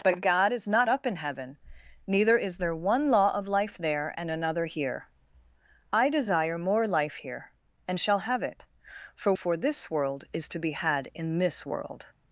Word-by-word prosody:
But 185 -2 +4
God 185 +3 +4
is 240 -4 -2
not 225 +3 +4
up 265 +3 +1
in 220 -7 -2
heaven, 140 -3 -7 0.5
neither 210 +4 +5
is 190 -4 -4
there 170 -2 -1
one 210 - +1
law 200 -5 +5
of 200 -1 -3
life 200 0 -1
there 155 -2 -2
and 170 -1 -6
another 160 +1 -2
here; 150 -5 -5 0.8
I 235 +7 +4
desire 170 - +1
more 205 +6 +1
life 150 -6 0
here, - - -11 0.3
and 180 0 -2
shall 205 +2 +3
have 250 +5 -2
it, - - -7 0.5
for 200 - +1
for 175 -3 -1
this 290 - 0
world 140 -3 -2
is 160 - -1
to 170 - -4
be 160 -2 -2
had 140 -1 -1
in 165 0 -3
this 180 -4 +2
world. - - -8
180 Hz, 185 wpm, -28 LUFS, 160-210 Hz, 0.8 s, neither